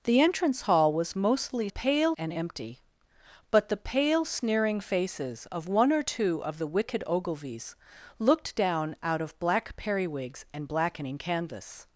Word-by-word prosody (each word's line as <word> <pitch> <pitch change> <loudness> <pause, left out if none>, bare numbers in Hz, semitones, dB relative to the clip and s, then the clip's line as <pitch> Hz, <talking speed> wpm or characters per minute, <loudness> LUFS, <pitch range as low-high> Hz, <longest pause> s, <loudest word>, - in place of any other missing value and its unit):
The 235 +1 +6
entrance 320 -4 +4
hall 160 -6 +5
was 165 +3 -2
mostly 220 +2 0
pale 290 +10 +2
and 160 - -5
empty; 165 -8 -7 0.7
but 210 -1 +5
the 210 - 0
pale, 290 +10 +2
sneering 220 -6 0
faces 180 - -3
of 170 0 -6
one 225 +8 +5
or 310 -1 +3
two 190 - -1
of 155 0 -5
the 160 - -3
wicked 215 +9 -2
Ogilvies 155 -9 -4 0.4
looked 290 +8 +3
down 160 -7 0
out 165 -1 -1
of 160 0 -7
black 180 +5 0
periwigs 160 - -4
and 150 0 -7
blackening 155 -3 -2
canvas. 170 +1 -6
180 Hz, 150 wpm, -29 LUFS, 160-230 Hz, 0.7 s, The